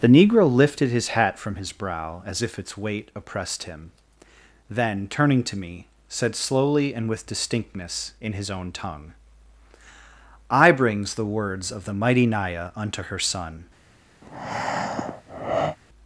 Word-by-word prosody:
The 115 Hz, -, +6 dB
negro 185 Hz, -, +9 dB
lifted 140 Hz, +2 st, +4 dB
his 120 Hz, -1 st, 0 dB
hat 115 Hz, 0 st, +2 dB
from 105 Hz, -2 st, -7 dB
his 95 Hz, -2 st, -8 dB
brow 85 Hz, -3 st, -8 dB
as 95 Hz, +1 st, -4 dB
if 120 Hz, -, -4 dB
its 100 Hz, -1 st, -10 dB
weight 105 Hz, +1 st, -6 dB
oppressed -, -, -6 dB
him, 80 Hz, +1 st, -15 dB, 0.8 s
then 105 Hz, -5 st, -1 dB
turning 140 Hz, -4 st, +4 dB
to 110 Hz, -4 st, -5 dB
me, 90 Hz, -2 st, -11 dB, 0.2 s
said -, -, -2 dB
slowly 140 Hz, 0 st, +2 dB
and 115 Hz, -1 st, -4 dB
with 110 Hz, -, -5 dB
distinctness 100 Hz, -6 st, -4 dB
in 110 Hz, -1 st, -6 dB
his 100 Hz, +1 st, -6 dB
own 90 Hz, -2 st, -7 dB
tongue: 75 Hz, -1 st, -10 dB, 1.4 s
"I 165 Hz, +2 st, +9 dB
brings 105 Hz, -, +1 dB
the 110 Hz, -, -3 dB
words 100 Hz, -3 st, -4 dB
of 105 Hz, -, -10 dB
the 105 Hz, -, -8 dB
mighty 125 Hz, +4 st, +4 dB
Naya 90 Hz, -5 st, -2 dB
unto 105 Hz, -1 st, -5 dB
her -, -, -8 dB
son. 85 Hz, -3 st, -2 dB
105 Hz, 140 wpm, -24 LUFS, 95-120 Hz, 1.4 s, negro